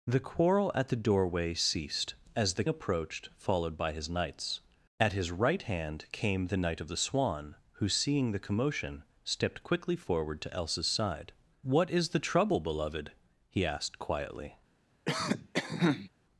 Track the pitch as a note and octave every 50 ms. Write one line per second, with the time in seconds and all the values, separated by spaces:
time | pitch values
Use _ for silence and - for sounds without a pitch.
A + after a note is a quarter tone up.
0 | _ - A#2+ C3 - - - - E3+ F3 F#3+ G3+ G3+ F#3 - B2 C3 - C3+ A#2
1 | G#2+ A2+ G2+ G2 F#2 F2+ E2+ F2 E2+ E2+ E2+ - - - - F2 D2+ C#2+ - D#2+
2 | - - - - - - - B2 G#2+ F#2+ - - G2+ C3+ D#3 - - - F#2 E2
3 | D#2+ - - - - - - _ - - G2 F2 E2 E2 D#2+ - - D#2+ D#2 D#2
4 | D2+ D#2+ E2+ F2 E2+ D2+ - - - - - - _ _ _ _ _ _ _ _
5 | A2 G#2 F#2 G2+ F2+ E2+ F2 F2+ A2+ C3+ F3 G3 - - F#2+ E2+ D#2+ D2+ D#2 D#2
6 | - _ - - - G#2 F#2+ F#2+ F#2 F2 G2+ F#2+ F2+ E2+ E2 - E2 D2+ E2+ -
7 | - - - C3+ C3+ A2 D#2+ D2 D2 D2 - - _ _ _ - G#2 G2 - -
8 | - C#3+ C#3+ C#3+ C3 A#2 G2+ G2 - - G2+ G#2+ C3 D3+ C#3+ - - C#2+ C#2+ D2
9 | - _ _ _ _ - - - A2+ F#2+ - - _ - F3 E3+ - - F3 E3+
10 | - - F2+ D#2+ D#2 D2+ D#2 D2+ - - - F2+ E2+ E2 - F2 D#2+ - - -
11 | A2 G2 D#2+ C#2+ D#2+ - - _ _ _ _ _ - C3 C3 D#3 F#3 E3 E3 F3
12 | E3+ - - D#3+ - - - E3+ G3+ G#3+ F3 F2+ D#2 E2 D#2 D#2 D2+ D2+ D2+ D#2
13 | D2 - - _ _ _ _ _ _ _ - G#2 F2+ D#2 D2 D2+ - - - _
14 | - - D#2+ D2 C#2+ - - A#1+ C#2+ - - _ _ _ _ _ _ _ _ _
15 | _ - - - - - - - - - _ - - - - - E3+ E3 C3 G2
16 | G2+ - _ _ _ _ _